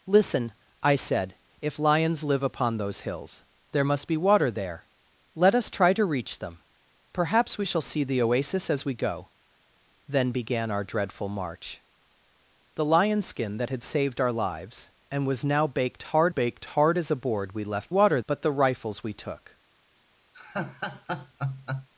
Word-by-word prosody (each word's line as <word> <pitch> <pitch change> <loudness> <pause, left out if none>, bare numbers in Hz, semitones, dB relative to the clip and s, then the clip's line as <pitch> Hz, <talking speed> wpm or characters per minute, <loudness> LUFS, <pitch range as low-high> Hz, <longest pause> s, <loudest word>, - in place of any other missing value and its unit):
"Listen," 190 - +4 0.3
I 145 0 +6
said; 95 -8 -2 0.3
"if 150 -1 -4
lions 155 +1 +3
live 140 -2 +1
upon 125 -4 0
those 100 -1 -4
hills, - - -9 0.3
there 145 -2 +3
must 145 0 0
be 160 - +1
water 195 -3 +5
there. 95 -7 -7 0.5
Let 185 +4 +6
us 245 -2 +2
try 180 -1 +5
to 215 +2 +3
reach 140 - -3
them; 85 -1 -10 0.5
perhaps 220 +7 +2
we 205 - 0
shall 170 -4 0
see 150 +1 -1
the 135 -1 0
oasis 135 +10 +1
as 140 -2 0
we 140 -4 -3
go." - - -4 0.8
Then 135 -3 +2
began 120 -2 -2
our 100 0 -1
dreadful 100 -1 -4
march. 90 -4 -7 0.9
The 155 - -1
lion 195 +7 +4
skin 110 - -5
that 120 +1 -2
had 130 -3 -5
saved 140 -2 -1
our 125 -2 +3
lives, 115 -2 -5 0.2
and 140 -1 -1
was 135 0 -1
now 145 +2 +3
baked 125 -2 -2
hard 160 +3 +3
baked 120 -9 -2
hard 155 +4 +4
as 165 -3 -1
a 155 - +3
board, 110 -7 -3
we 105 0 -5
left 105 +7 -5
water, 200 +3 +5
but 145 -2 -2
the 155 - +3
rifles 130 -7 0
we 110 - -4
took. - - -12
140 Hz, 165 wpm, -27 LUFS, 115-160 Hz, 0.9 s, I